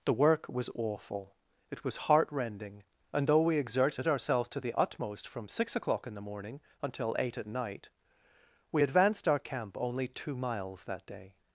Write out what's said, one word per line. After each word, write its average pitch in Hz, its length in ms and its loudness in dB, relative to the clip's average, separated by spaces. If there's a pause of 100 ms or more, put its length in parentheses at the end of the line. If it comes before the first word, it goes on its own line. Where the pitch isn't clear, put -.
The 143 80 4
work 151 360 4
was 123 240 -4
awful, 104 640 -6 (340)
it - 140 -10
was - 260 -4
heartrending; 110 720 2 (300)
and 143 160 2
though 156 140 6
we 160 160 4
exerted 131 500 0
ourselves 131 420 2
to 127 120 -6
the 120 160 -2
utmost 113 500 -2
from 110 220 -8
six - 260 -2
o'clock - 320 0
in 110 60 -8
the 101 100 -8
morning 104 380 -8 (200)
until 123 380 -2
eight 127 180 -2
at 107 120 -6
night, 110 420 -6 (840)
we 147 120 6
advanced 180 440 4
our 147 140 4
camp 117 400 -6
only 127 300 -2
two 139 260 -6
miles 107 480 -4
that 95 220 -6
day. 98 300 -14 (180)